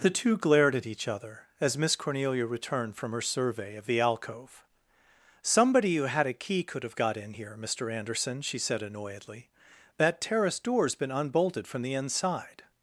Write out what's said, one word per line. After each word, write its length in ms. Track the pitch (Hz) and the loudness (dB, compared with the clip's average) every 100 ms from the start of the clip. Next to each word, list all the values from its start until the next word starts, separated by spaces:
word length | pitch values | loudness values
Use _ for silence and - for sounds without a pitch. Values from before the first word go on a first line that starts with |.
The 80 | 190 | 4
two 260 | - 240 | 2 0
glared 380 | 226 160 147 143 | 2 6 8 8
at 140 | 127 113 | 4 -4
each 200 | 107 - | -8 -6
other 340 | 101 110 110 - _ | -6 -8 -16 -20 _
as 180 | 143 131 | 0 2
Miss 180 | 156 | 0
Cornelia 520 | - - 139 135 127 117 | 0 -2 -2 0 0 -2
returned 480 | 120 - 135 113 | -4 -4 -4 -4
from 160 | 104 120 | -6 -6
her 100 | 113 | -4
survey 540 | - - 127 113 101 | -4 -2 -2 -2 -8
of 100 | 107 | -10
the 160 | 104 117 | -2 2
alcove. 640 | 120 113 - 113 131 - _ _ _ _ _ _ _ _ | 2 0 -6 -12 -16 -20 _ _ _ _ _ _ _ _
"Somebody 520 | - - 247 262 208 | 2 6 6 6 4
who 100 | 160 | 2
had 200 | 135 143 | 2 2
a 80 | 135 | 0
key 300 | 120 - 190 | -2 -2 -2
could 180 | 175 139 | -2 -8
have 140 | 117 | -8
got 220 | - 113 107 | 0 0 0
in 180 | 104 | -10
here, 240 | 104 104 107 | -12 -14 -10
Mister 340 | 110 - 113 | -8 -4 -4
Anderson," 500 | 113 107 117 - 127 | -4 -4 -4 -4 -4
she 160 | - 127 | -6 -6
said 220 | - 117 | -2 -2
annoyedly. 680 | 104 104 104 101 - 110 - _ - - - - | -2 -8 -10 -12 -16 -18 -20 _ -20 -20 -20 2
"That 240 | 160 170 | 2 2
terrace 400 | - 220 196 - | -2 2 2 0
door's 340 | 233 247 147 | 0 2 2
been 160 | - 135 | 0 -2
unbolted 560 | 131 151 160 180 131 98 | -2 2 2 2 -2 -6
from 160 | 135 | -6
the 120 | 123 | -2
inside." 680 | 135 135 - 185 156 - - - _ | -4 -2 -2 -2 -2 -8 -20 -20 _